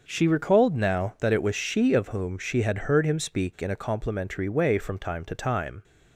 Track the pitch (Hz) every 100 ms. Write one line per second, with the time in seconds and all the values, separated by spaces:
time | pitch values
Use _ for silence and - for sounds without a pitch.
0 | - - 165 156 - 202 247 139 104 92
1 | 98 - 113 107 98 - - 214 254 131
2 | 104 101 92 92 - 123 107 98 - 147
3 | 156 156 - 98 90 - 95 98 - 110
4 | 113 101 92 - 98 123 165 101 - 95
5 | 92 85 82 90 131 113 73 71 _ _
6 | _